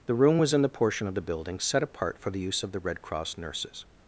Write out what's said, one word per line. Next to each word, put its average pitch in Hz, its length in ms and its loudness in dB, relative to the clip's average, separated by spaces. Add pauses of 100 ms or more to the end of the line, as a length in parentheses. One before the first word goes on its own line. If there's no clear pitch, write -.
The 127 60 0
room 143 260 6
was 151 140 4
in 147 80 6
the 139 80 4
portion 110 380 0
of 92 80 -4
the 98 60 0
building 85 380 -4
set - 240 0
apart - 360 -4
for - 120 -4
the 98 80 -6
use 95 240 -2
of 101 80 -8
the 98 80 -6
Red 87 220 -4
Cross - 360 -6
nurses. - 480 -10 (220)